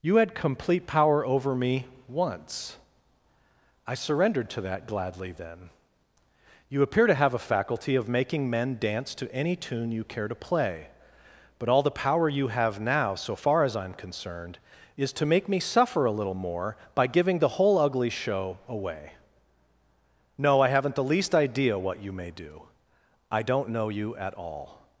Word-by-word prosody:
You 180 +7 +3
had 225 -2 +6
complete 175 +4 -1
power 150 -1 +4
over 135 +1 +1
me 125 0 -1 0.2
once. 170 +8 -4 1.1
I 125 - -5
surrendered 155 - +1
to - - -6
that 95 +2 -7
gladly, 95 -3 -6
then. 85 +1 -15 1.0
You 140 +1 -1
appear 220 +11 +5
to - - +7
have 140 -3 +3
a - - -2
faculty 120 +8 -1
of 125 -2 0
making 130 +3 0
men 120 +1 -2
dance 110 +5 -2
to - - -8
any 150 +7 -1
tune 120 -9 -5
you 110 0 -4
care 105 -1 -6
to 120 - -7
play. 95 - -2 0.7
But 120 - -3
all 135 +3 +6
the 145 - +2
power 160 +4 +2
you 140 -2 0
have 115 -3 -1
now, 125 -1 +1
so 90 - -5
far 150 +2 +3
as 130 -5 0
I'm 95 -4 -6
concerned, 85 -1 -11 0.4
is 135 -1 -2
to 155 - -1
make 175 +6 +3
me 195 -2 +1
suffer 240 +8 +3
a - - +3
little 105 -2 -3
more 95 +3 -6 0.2
by 130 - +5
giving 175 +7 +3
the 170 - +2
whole 195 +1 +6
ugly 130 -6 +2
show 95 -4 -4
away. 95 -10 -8 1.2
No, 140 -1 +5
I 130 - +6
haven't 135 +1 +2
the 140 - +1
least 175 +7 +2
idea 135 -6 +3
what 95 +1 -5
you 100 -1 -9
may 90 -2 -10
do. 80 -2 -16 0.7
I 110 0 0
don't 130 +1 0
know 115 -1 -2
you 105 +3 -5
at 95 0 -7
all." - - -12
125 Hz, 175 wpm, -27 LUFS, 105-145 Hz, 1.2 s, to